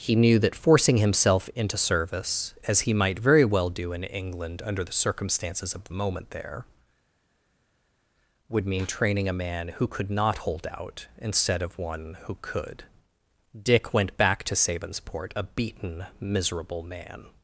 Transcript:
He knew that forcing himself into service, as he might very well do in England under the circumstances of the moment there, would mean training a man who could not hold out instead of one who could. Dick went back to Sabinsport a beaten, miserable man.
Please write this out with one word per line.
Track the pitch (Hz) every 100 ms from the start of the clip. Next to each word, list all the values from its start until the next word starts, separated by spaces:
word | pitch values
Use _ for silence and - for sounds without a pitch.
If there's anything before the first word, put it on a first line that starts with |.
He | -
knew | 113 117 113
that | 104
forcing | - - 156 - 123
himself | 104 95 104 95 -
into | - 107 104
service, | - 87 85 90 - - - - -
as | 104
he | -
might | 107 95 95
very | 123 156
well | 120 98 90
do | 90 87
in | 87
England | 92 98 92 87 82 87
under | 107 95
the | 87 -
circumstances | - - 98 - 85 - 95
of | 92
the | -
moment | 95 101 87 -
there, | 87 - 113 - _ _ _ _ _ _ _ _ _ _ _ _ _ _ _ _ _ _
would | 113 95
mean | 95
training | 95 - 107 101 98
a | 90
man | 87 87 85 -
who | 120
could | - 98
not | 101 107 101
hold | - 87 82
out | - 92 - - -
instead | 113 - - 90
of | 87 -
one | 82 80 80 92
who | - 95
could. | - - 76 - - _ _ _ _ _ _ 110
Dick | 101 117 -
went | 113 98 -
back | 101 98
to | - 98
Sabinsport | - 85 85 - - 82 92 104
a |
beaten, | 98 - 113 - 92 82 95 -
miserable | 98 101 90 87 - 87
man. | 85 87 - - 65 _